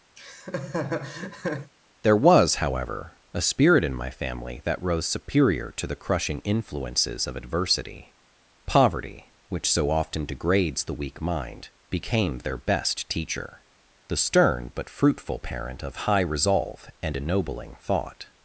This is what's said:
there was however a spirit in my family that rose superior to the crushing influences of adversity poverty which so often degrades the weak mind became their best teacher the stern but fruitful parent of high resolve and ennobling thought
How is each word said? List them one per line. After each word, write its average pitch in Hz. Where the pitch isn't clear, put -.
there 107
was 123
however 64
a 92
spirit 147
in 67
my 62
family 62
that -
rose 85
superior 82
to -
the 71
crushing 80
influences 67
of 64
adversity 64
poverty 104
which 87
so 76
often 78
degrades 80
the 73
weak 69
mind 71
became 87
their 65
best -
teacher -
the 87
stern 69
but -
fruitful -
parent 64
of 69
high 98
resolve 76
and 78
ennobling 69
thought -